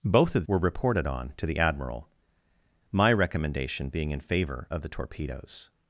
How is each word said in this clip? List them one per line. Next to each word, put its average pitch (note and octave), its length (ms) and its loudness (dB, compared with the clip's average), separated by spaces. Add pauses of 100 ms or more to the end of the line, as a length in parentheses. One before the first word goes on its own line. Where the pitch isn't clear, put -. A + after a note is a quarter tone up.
Both B2 320 4
of F#2 120 2
were G2+ 100 2
reported F2+ 480 2
on B1+ 320 -6
to - 80 -4
the D#2+ 140 -2
admiral, C#2+ 500 0 (840)
my G#2 220 6
recommendation D2+ 760 0
being D2+ 200 -2
in C#2+ 120 -4
favor D2+ 500 -2
of E2 120 -4
the D2 60 -8
torpedoes. - 800 -10 (180)